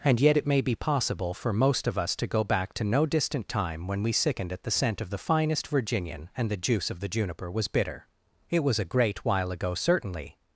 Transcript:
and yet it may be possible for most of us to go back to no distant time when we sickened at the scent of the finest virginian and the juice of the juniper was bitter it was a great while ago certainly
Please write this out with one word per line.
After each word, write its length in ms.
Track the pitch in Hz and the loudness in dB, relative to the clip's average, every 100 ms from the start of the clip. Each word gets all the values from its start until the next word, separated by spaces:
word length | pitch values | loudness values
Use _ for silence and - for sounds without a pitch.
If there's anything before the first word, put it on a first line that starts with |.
and 160 | 147 120 | 4 6
yet 160 | 143 | 6
it 120 | 151 143 | 4 4
may 140 | 139 | 2
be 140 | 120 | 2
possible 580 | 117 - 143 - 90 90 | -2 0 0 0 -2 -4
for 200 | 90 120 | -2 -2
most 320 | 104 135 139 123 | 4 4 2 0
of 100 | 95 | -2
us 180 | 85 | -2
to 120 | - 110 | -4 -2
go 160 | 107 | 0
back 300 | 101 101 92 | 2 0 0
to 100 | - | -2
no 220 | 107 120 | 0 2
distant 420 | 151 160 - 135 - | 2 0 0 -4 -2
time 400 | 113 87 80 90 | -2 -2 -4 -2
when 140 | 101 | 0
we 100 | 110 | 0
sickened 400 | 113 156 - 90 | 0 0 0 -4
at 120 | 92 | -4
the 80 | - | -4
scent 280 | - 123 101 | 0 0 -2
of 120 | 92 | -4
the 60 | 98 | -4
finest 500 | - 160 156 156 - | 0 2 2 -2 0
virginian 640 | 147 110 110 87 - 87 | -2 0 -2 -2 -8 -10
and 140 | - 110 | -4 -2
the 80 | 101 | -2
juice 320 | 90 110 - | 0 0 0
of 100 | 87 | -4
the 100 | 95 | -2
juniper 420 | 113 95 87 90 | 0 -2 -4 -4
was 160 | 104 104 | -2 0
bitter 400 | - - - - _ _ _ _ | 0 0 -6 -16 _ _ _ _
it 140 | 170 | 0
was 160 | 143 110 | 2 0
a 60 | |
great 380 | 92 123 113 - | 0 2 2 0
while 280 | 120 95 92 | 0 2 0
ago 240 | 90 92 | -2 -2
certainly 600 | 87 - 175 104 87 69 - _ | 0 2 2 0 -6 -10 -16 _